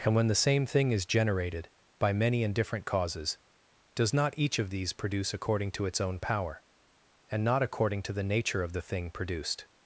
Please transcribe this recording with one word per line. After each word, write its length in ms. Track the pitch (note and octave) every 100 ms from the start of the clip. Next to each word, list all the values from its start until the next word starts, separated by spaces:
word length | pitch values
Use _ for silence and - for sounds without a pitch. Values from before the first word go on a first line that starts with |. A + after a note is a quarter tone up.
And 120 | B2
when 120 | A2+ A2+
the 80 |
same 300 | G#2+ C#3+ C#3
thing 260 | C3 C#3 C3+
is 140 | G#2+
generated 640 | F2+ A2+ A2 F#2+ F2+ E2 - _ _ _
by 140 | G#2
many 300 | G2+ A#2 A#2+
and 120 | G#2+
different 300 | G2+ A2 A2
causes, 520 | - G2 F2 D#2+ D#2 - _ _ _ _ _
does 180 | - A2+
not 240 | C#3+ D3 -
each 200 | D3 -
of 120 | G2
these 240 | F#2+ F#2
produce 400 | - G#2 G2+ G2
according 380 | G2+ - G#2+ G2+
to 140 | -
its 160 | G2 -
own 180 | F#2+ F#2
power, 440 | - G#2+ F2 D2 _ _ _ _ _ _ _
and 140 | A2
not 180 | A2 C3
according 420 | C3 - G#2+ G2+
to 100 | F#2+
the 100 | G2+
nature 400 | G2 G#2+ - F#2+
of 100 | F2
the 80 | F2
thing 300 | - F#2+ F2
produced? 560 | - F2+ E2+ C#2+ - - _